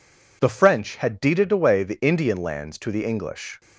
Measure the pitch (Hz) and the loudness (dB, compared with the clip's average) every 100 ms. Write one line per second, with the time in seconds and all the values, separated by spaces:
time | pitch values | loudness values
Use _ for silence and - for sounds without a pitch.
0 | _ _ _ _ 131 - 196 135 98 - | _ _ _ _ -2 6 4 4 -4 -4
1 | 127 107 139 175 196 196 147 98 95 107 | -4 0 0 0 0 2 4 4 0 -2
2 | 139 170 135 92 85 73 76 - - 107 | 0 2 0 -2 -4 -6 -10 -10 -6 -4
3 | 110 113 80 - - - _ | -4 -4 -6 -10 -14 -16 _